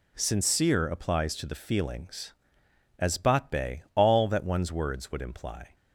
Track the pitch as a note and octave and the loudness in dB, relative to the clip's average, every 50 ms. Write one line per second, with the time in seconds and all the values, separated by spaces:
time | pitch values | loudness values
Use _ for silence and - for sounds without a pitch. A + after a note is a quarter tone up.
0 | _ _ _ - - - A2+ G2+ G2 - - - D#3+ E3+ C#3+ F2+ E2 D#2 E2+ - | _ _ _ -6 -2 0 0 2 2 2 2 2 2 4 4 2 2 0 -2 -4
1 | - - F2 D#2+ D#2 D#2 - - - C#2+ - - - - A#2 G2+ E2+ B1+ B1 A#1 | -2 0 2 2 2 0 -2 -6 -8 -8 -10 -10 -4 -2 0 0 0 -2 -6 -10
2 | - - - - - - _ _ _ _ _ _ _ _ _ _ _ _ _ - | -12 -12 -14 -14 -14 -14 _ _ _ _ _ _ _ _ _ _ _ _ _ -2
3 | F2 F2+ F2 - - B2+ B2+ C3+ - - - C#2+ C2 B1+ B1+ D2+ - _ _ - | 0 0 0 2 2 2 2 2 0 -2 -4 -4 -2 -4 -6 -10 -12 _ _ 4
4 | G2+ A2+ A2+ A2+ A2+ G#2 G#2 - - F2+ F2+ F2+ F2+ E2 E2 E2+ D#2 C#2+ C2 C2 | 6 6 6 4 4 2 0 -2 0 0 0 0 0 -2 -2 -4 -4 -4 -4 -8
5 | - - - C2+ C2 B1 A#1+ - - B1+ A1+ - - - _ _ _ _ | -10 -10 -8 -8 -8 -8 -10 -10 -12 -12 -12 -12 -16 -20 _ _ _ _